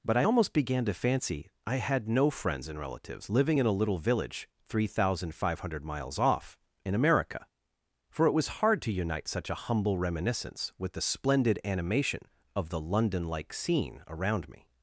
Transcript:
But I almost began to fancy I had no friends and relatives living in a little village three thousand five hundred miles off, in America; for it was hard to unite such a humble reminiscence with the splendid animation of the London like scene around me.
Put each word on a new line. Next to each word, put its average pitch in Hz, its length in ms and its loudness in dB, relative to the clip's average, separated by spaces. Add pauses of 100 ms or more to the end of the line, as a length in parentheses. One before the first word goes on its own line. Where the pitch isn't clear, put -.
But 113 140 2
I 127 80 4
almost 226 300 4
began 127 320 2
to 104 80 2
fancy 123 560 -2 (180)
I 123 100 -2
had 117 300 -2
no 131 240 4
friends 71 380 -4
and 76 100 -8
relatives 64 500 -10
living 139 300 4
in 131 80 4
a 110 80 4
little 98 240 2
village 85 500 -2 (160)
three 110 240 0
thousand 95 480 0
five 85 260 -2
hundred 78 240 -6
miles 73 340 -6
off, - 400 0 (260)
in 98 120 -2
America; 127 500 0 (640)
for 165 160 2
it 147 60 6
was - 280 0
hard 214 220 2
to 98 180 -2
unite 82 280 -2
such 90 240 -6
a - 160 -6
humble 101 320 2
reminiscence 87 800 -4
with 92 140 -4
the 92 80 -6
splendid 131 600 2
animation 98 600 0 (320)
of 85 140 -2
the 85 100 -2
London 90 480 0
like 80 260 -6
scene 110 540 -2
around 90 400 -2
me. - 200 -20 (160)